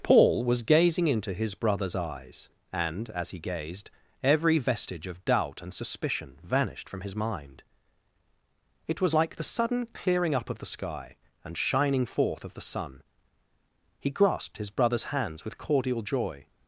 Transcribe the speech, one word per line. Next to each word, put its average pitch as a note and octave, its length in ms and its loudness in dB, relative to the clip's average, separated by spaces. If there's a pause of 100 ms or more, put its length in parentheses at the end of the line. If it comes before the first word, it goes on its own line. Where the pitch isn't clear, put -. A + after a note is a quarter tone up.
Paul A#2 400 6
was A#2+ 200 2
gazing E3 440 6
into A2 260 0
his G#2 220 -2
brother's G2+ 400 0
eyes, C#2+ 540 -6 (240)
and, F2+ 380 -2
as E2+ 180 -2
he F2+ 100 -8
gazed, E2+ 520 -6 (320)
every D#3 340 4
vestige A2 500 -2
of F2+ 180 -12
doubt F#2+ 360 0
and F2+ 120 -10
suspicion - 680 -4
vanished A2+ 460 -2
from F#2+ 120 -8
his F#2+ 140 -8
mind; E2 480 -6 (1200)
it - 120 -2
was E3+ 140 2
like D#3+ 240 2
the - 140 -2
sudden A#3 380 0
clearing F3+ 480 0
up B2 140 -2
of A2 100 -4
the - 120 -6
sky, D2 460 -6 (260)
and E2 140 -8
shining C3+ 480 2
forth G#2 400 0
of F2+ 80 -10
the - 80 -12
sun; C#2+ 420 -4 (960)
he C#3 100 -2
grasped D3 480 2
his G#2+ 140 -6
brother's A#2+ 400 2
hands G#2 320 -2
with - 140 -8
cordial B2+ 440 0
joy. G#2 440 -4 (240)